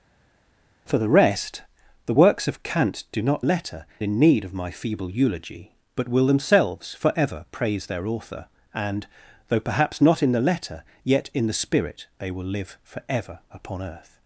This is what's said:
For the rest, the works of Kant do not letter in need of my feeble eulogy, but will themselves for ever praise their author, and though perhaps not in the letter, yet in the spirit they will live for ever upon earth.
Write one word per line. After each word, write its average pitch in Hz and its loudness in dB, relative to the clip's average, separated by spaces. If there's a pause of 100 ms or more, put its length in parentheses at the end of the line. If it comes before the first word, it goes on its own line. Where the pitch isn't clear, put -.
(880)
For 139 0
the 110 0
rest, 131 2 (420)
the - -2
works 156 6
of - -6
Kant - -2
do 104 -4
not 139 0
letter 151 -4 (180)
in 104 -2
need 135 6
of 90 -10
my 90 -6
feeble 98 -6
eulogy, 92 -4 (220)
but 123 -4
will 127 2
themselves 139 2
for - 0
ever 110 -2
praise 104 -4
their 90 -6
author, 110 -8 (260)
and 104 -4 (420)
though 113 2
perhaps 117 -2
not 156 6
in 135 2
the 120 2
letter, 135 -2 (200)
yet 127 0
in 120 0
the 107 -2
spirit - -2 (140)
they 95 -6
will 90 -6
live 95 -6
for - -14
ever 110 -6 (120)
upon 90 -10
earth. 85 -12